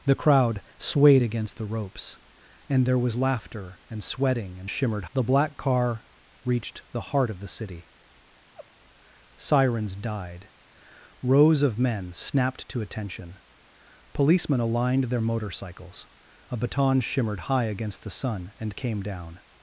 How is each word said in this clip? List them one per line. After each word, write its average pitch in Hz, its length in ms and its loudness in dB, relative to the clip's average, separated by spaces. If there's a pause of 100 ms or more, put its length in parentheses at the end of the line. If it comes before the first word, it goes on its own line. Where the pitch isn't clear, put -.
The 135 80 6
crowd 127 460 2 (180)
swayed 139 440 6
against 113 360 -4
the 110 80 -6
ropes, 107 540 -8 (500)
and 131 160 4
there 127 120 4
was 120 200 0
laughter 117 640 -4 (100)
and 107 120 -6
sweating 120 560 -2
and 95 140 -10
shimmered. 107 480 -2
The 127 100 2
black 139 340 2
car 123 460 0 (400)
reached 123 480 -2
the 117 100 -4
heart 131 300 0
of 92 80 -8
the 98 80 -8
city. 90 400 -8 (1500)
Sirens 117 580 2
died. 98 520 -8 (760)
Rows 143 400 6
of 117 160 0
men 107 340 -2
snapped - 560 -2
to 120 140 -4
attention. 98 540 -8 (760)
Policemen 147 480 2
aligned 120 440 0
their 120 180 -2
motorcycles. 98 840 -6 (440)
A 123 80 -4
baton 135 420 2
shimmered 110 400 -2
high 127 260 0
against 104 360 -4
the 101 80 -8
sun 101 500 -4
and 107 160 -6
came 110 240 -4
down. 90 400 -8 (240)